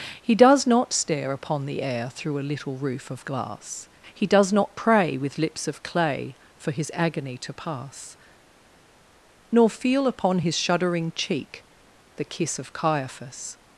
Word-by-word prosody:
He 235 - +2
does 260 +5 +9
not 245 0 +3
stare 140 -5 0
upon 140 +1 -4
the 145 - -5
air 125 -2 -4
Through 145 +3 -5
a 140 +1 -6
little 140 -2 -6
roof 135 -1 -6
of 130 - -11
glass; - - -8 0.2
He 210 - -1
does 200 0 +5
not 200 -1 +1
pray 210 - +4
with 140 +1 -6
lips 160 0 -3
of 150 - -7
clay 155 -6 -2 0.2
For 160 - -5
his 155 -1 -5
agony 160 -7 -3
to 140 - -9
pass; 140 -3 -11 1.4
Nor 230 0 +7
feel 260 +5 0
upon 185 -7 +1
his 165 -3 0
shuddering 175 -2 +1
cheek - - -4 0.5
The - - -5
kiss - - -4
of - - -12
Caiaphas. 135 -5 -4
160 Hz, 155 wpm, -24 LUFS, 140-200 Hz, 1.4 s, does